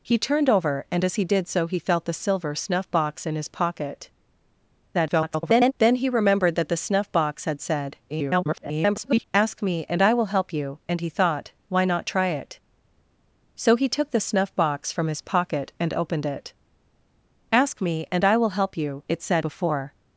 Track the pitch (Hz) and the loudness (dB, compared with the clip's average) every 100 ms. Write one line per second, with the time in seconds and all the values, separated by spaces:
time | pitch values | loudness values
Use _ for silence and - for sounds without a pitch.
0 | - 233 - 294 277 202 160 139 - 175 | 0 -2 2 2 4 2 2 -4 -2 -2
1 | 185 - 180 196 175 185 165 180 - 170 | 0 0 0 0 0 -2 -2 -2 0 0
2 | - 165 - 190 156 147 - 180 190 170 | -2 -4 -2 -2 -2 -6 -2 -2 0 0
3 | 151 - 160 156 151 - 175 170 143 - | 0 -4 -6 -4 -6 -2 -4 -2 -8 -8
4 | - _ _ _ _ _ _ _ _ 175 | -18 _ _ _ _ _ _ _ _ -2
5 | 160 165 156 160 151 233 247 - 226 247 | 2 0 0 -4 2 4 4 4 2 4
6 | 262 240 202 196 180 170 160 165 - 196 | 0 2 2 4 2 2 -2 -2 0 -2
7 | 208 170 151 - - 147 - 151 143 - | 0 0 0 -2 -6 -6 -4 -4 -4 -10
8 | _ 156 139 180 180 - - 156 202 202 | _ -4 0 0 -2 -6 -4 -2 0 -2
9 | - 226 - 196 220 - 196 170 - 175 | 0 -2 0 0 0 -2 -4 -4 -4 2
10 | 196 240 208 196 180 156 139 143 - 175 | 2 2 0 -2 -2 -4 -6 -8 -6 -4
11 | 170 - 180 147 - _ _ 185 185 175 | -4 0 0 0 -8 _ _ 0 2 0
12 | - 196 185 147 - - _ _ _ _ | -2 -2 0 -2 -8 -18 _ _ _ _
13 | _ _ _ _ _ - - 233 269 - | _ _ _ _ _ -2 2 2 2 -2
14 | 294 226 - 196 196 - 160 143 - - | 0 -2 0 -2 0 0 0 -2 -6 -4
15 | 160 151 - 185 180 143 - _ 165 - | -4 -4 -2 -2 0 -4 -6 _ -2 -2
16 | 165 160 147 139 - _ _ _ _ _ | -2 -2 -4 -6 -12 _ _ _ _ _
17 | _ _ _ _ _ 226 185 - 180 160 | _ _ _ _ _ 2 2 0 -2 -2
18 | - 180 196 226 226 185 196 - 147 139 | -2 2 4 4 2 0 -2 -2 -4 -6
19 | - 165 - 170 156 - 170 147 135 _ | -6 -6 0 0 0 -2 -2 -2 -6 _
20 | _ | _